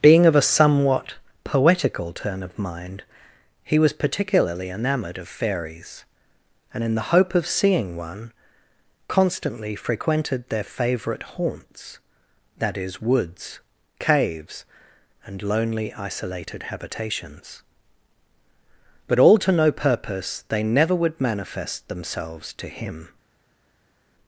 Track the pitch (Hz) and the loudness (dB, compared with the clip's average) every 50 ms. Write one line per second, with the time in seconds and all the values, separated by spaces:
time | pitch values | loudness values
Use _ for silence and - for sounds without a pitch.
0 | - 151 160 170 175 170 147 147 - - - - 151 147 147 143 139 135 131 131 | 10 10 10 10 8 8 6 6 4 4 4 6 6 6 6 4 4 4 2 0
1 | - - - - - - _ _ _ - - 135 135 160 185 180 - 123 - - | -2 -8 -18 -20 -20 -20 _ _ _ -2 0 4 6 6 4 4 0 -2 -2 -4
2 | 87 85 82 - - 107 95 95 95 92 - - 101 90 85 85 90 90 95 101 | -8 -8 -8 -6 -6 -4 -4 -4 -8 -8 -6 -4 -4 -4 -4 -6 -8 -10 -12 -12
3 | - _ _ - - - _ _ _ _ _ _ _ - 156 156 156 147 - _ | -14 _ _ -20 -20 -20 _ _ _ _ _ _ _ 0 2 4 4 2 2 _
4 | - 135 - - 202 - - 175 110 87 85 90 92 92 92 101 117 131 139 131 | -4 -2 -2 -4 -2 2 2 2 2 2 -2 -6 -6 -6 -6 -4 -2 -2 -2 -2
5 | 98 85 90 92 87 - - - 123 107 98 87 82 82 82 85 90 - - - | -4 -6 -8 -10 -12 -14 -6 -4 -2 -2 -2 -4 -6 -8 -12 -14 -18 -18 -18 -20
6 | - _ _ _ _ _ _ _ _ _ _ _ _ _ - 120 113 113 110 110 | -20 _ _ _ _ _ _ _ _ _ _ _ _ _ -6 -4 -2 -2 -2 -2
7 | 107 - - 180 190 185 - 175 160 - - - - 196 196 147 101 90 85 85 | 0 4 4 4 4 4 0 -2 0 0 -2 2 2 2 2 2 0 -4 -6 -8
8 | 82 82 87 101 117 113 _ _ _ _ _ _ _ _ _ _ _ _ _ _ | -8 -8 -10 -12 -12 -16 _ _ _ _ _ _ _ _ _ _ _ _ _ _
9 | _ - - 190 190 180 - - - 147 110 117 110 107 107 - - - 117 - | _ 0 2 2 2 2 0 -2 -6 -6 -6 -4 -6 -6 -6 -6 -4 -4 -4 -2
10 | - - 156 156 151 - 135 123 120 _ 117 107 101 - - - 123 123 127 113 | 0 0 0 0 0 -2 -4 -6 -4 _ -4 -4 -4 -6 -4 -2 0 0 0 0
11 | - 120 113 - - - - - 175 143 78 80 - _ _ - - - - - | -2 -4 -6 -6 -8 -12 -6 -4 -4 -4 -4 -6 -14 _ _ -20 -18 -18 -20 -20
12 | _ _ _ _ _ _ _ _ _ _ _ - 120 104 92 98 92 95 90 - | _ _ _ _ _ _ _ _ _ _ _ -4 -4 -4 -2 -4 -6 -6 -8 -4
13 | 107 113 131 123 92 82 87 - - - - - _ _ _ _ _ _ _ _ | 0 2 2 2 2 -2 -8 -14 -16 -16 -16 -18 _ _ _ _ _ _ _ _
14 | - - 151 147 127 92 82 80 78 - - - - _ _ - - _ _ _ | 0 0 2 2 2 -2 -4 -8 -12 -14 -18 -18 -18 _ _ -20 -20 _ _ _
15 | _ _ _ _ _ - 98 95 104 101 104 113 113 113 113 110 110 110 - - | _ _ _ _ _ -12 -10 -6 -4 -2 0 0 0 0 -2 -4 -4 -6 -6 -8
16 | 101 98 - - 113 92 92 90 87 - - 95 - - 104 95 - - - - | -8 -8 -8 -8 -8 -6 -6 -8 -8 -10 -12 -10 -10 -10 -10 -10 -10 -10 -8 -8
17 | 113 110 - - - 76 76 - - - - - _ _ _ _ _ _ _ _ | -6 -6 -6 -8 -8 -12 -16 -18 -18 -20 -20 -20 _ _ _ _ _ _ _ _
18 | _ _ _ _ _ _ _ _ _ _ _ _ _ _ _ _ _ - _ _ | _ _ _ _ _ _ _ _ _ _ _ _ _ _ _ _ _ -20 _ _
19 | _ - 127 117 131 170 214 202 - 196 185 165 156 156 - - - 143 123 - | _ 0 4 8 8 8 8 8 4 2 2 4 4 2 2 2 0 0 0 0
20 | - - 98 95 92 - - - - _ 113 107 107 110 117 135 160 160 180 175 | -2 -6 -6 -6 -6 -8 -12 -12 -6 _ -2 -2 0 2 2 2 4 2 2 0
21 | 170 160 160 _ 135 120 107 101 95 - - 95 82 - - - _ - 95 90 | 0 -2 -2 _ -2 -2 -2 -4 -6 -8 -8 -8 -8 -8 -10 -12 _ -10 -10 -10
22 | 85 - - 87 82 82 82 80 - - - - - 82 - - 139 123 82 80 | -8 -8 -8 -8 -8 -8 -10 -12 -14 -16 -14 -12 -12 -12 -10 -10 -10 -8 -8 -12
23 | 80 - _ _ _ _ _ _ _ _ _ _ _ _ _ _ _ _ _ _ | -14 -18 _ _ _ _ _ _ _ _ _ _ _ _ _ _ _ _ _ _
24 | _ _ _ _ _ | _ _ _ _ _